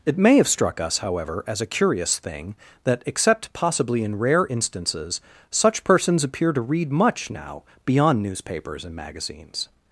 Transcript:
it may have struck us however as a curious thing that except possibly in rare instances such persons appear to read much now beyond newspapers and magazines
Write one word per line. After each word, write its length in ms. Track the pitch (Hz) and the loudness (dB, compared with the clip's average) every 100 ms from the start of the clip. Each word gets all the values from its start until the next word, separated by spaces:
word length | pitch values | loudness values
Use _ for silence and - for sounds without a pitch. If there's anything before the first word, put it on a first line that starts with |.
it 120 | - 156 | -2 4
may 200 | 214 277 | 6 6
have 100 | - | 4
struck 340 | - 95 - | 2 0 0
us 180 | 82 - | -4 -2
however 440 | 104 90 80 87 | -2 -4 -4 -8
as 160 | - 104 | -6 -6
a 60 | 110 | -6
curious 520 | - 196 107 85 - | 0 0 0 -2 -4
thing 380 | 92 73 82 107 - _ | -4 -10 -12 -14 -20 _
that 200 | - 123 - | -2 -2 -2
except 460 | - - 220 - | 0 2 2 -2
possibly 500 | - 175 170 120 120 | -4 -2 0 0 0
in 160 | 107 101 | -2 -2
rare 280 | 120 165 190 | 2 2 2
instances 760 | 120 - 95 85 82 80 - _ - _ | -2 -4 -4 -4 -6 -8 -10 _ -20 _
such 340 | - 220 - | 2 2 2
persons 380 | - 180 - 170 | 4 4 4 2
appear 300 | 139 - 165 | 0 0 0
to 80 | 135 | 0
read 320 | 117 165 156 | -2 -2 0
much 380 | 143 233 - - | 2 2 0 -10
now 340 | 107 71 73 _ _ | -10 -10 -14 _ _
beyond 380 | - 131 156 120 | 2 4 4 2
newspapers 600 | 101 92 - 82 78 73 | 0 -6 -8 -8 -8 -12
and 100 | 85 | -10
magazines 760 | 82 73 78 - 73 78 - - _ _ | -12 -12 -10 -12 -12 -12 -10 -10 _ _